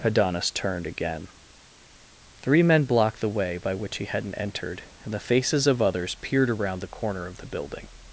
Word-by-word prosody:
Adonis 100 -6 +2
turned 90 -4 -3
again. 80 -1 -5 1.2
Three 150 +6 +6
men 160 -3 +7
blocked 115 -3 +2
the 110 - +1
way 95 -4 -2
by 95 - -1
which 100 +1 -5
he - - -5
hadn't 100 - -4
entered, 105 -1 -5 0.2
and 110 - -8
the 105 - -3
faces 130 +5 +2
of 125 -5 +4
others 90 -1 0
peered 135 -2 +2
around 100 -5 -2
the - - -7
corner 95 -6 -5
of 90 - -13
the - - -14
building. - - -8
105 Hz, 185 wpm, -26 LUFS, 90-120 Hz, 1.2 s, men